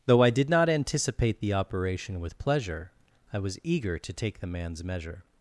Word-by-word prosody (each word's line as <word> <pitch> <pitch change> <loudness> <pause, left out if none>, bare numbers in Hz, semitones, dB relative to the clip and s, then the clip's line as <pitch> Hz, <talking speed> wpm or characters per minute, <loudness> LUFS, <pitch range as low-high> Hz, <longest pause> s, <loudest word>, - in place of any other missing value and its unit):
Though 125 -2 +8
I 120 - +9
did 135 +5 +2
not 165 -1 +6
anticipate 140 -6 +1
the 105 -1 -1
operation 95 -1 -2
with 85 -2 -9
pleasure, 95 - -2 0.4
I 105 - -2
was 95 -1 -4
eager 155 - -1
to - - -10
take 110 -3 -5
the 95 - -7
man's 85 -1 -7
measure. 90 0 -8
100 Hz, 190 wpm, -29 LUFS, 90-130 Hz, 0.4 s, I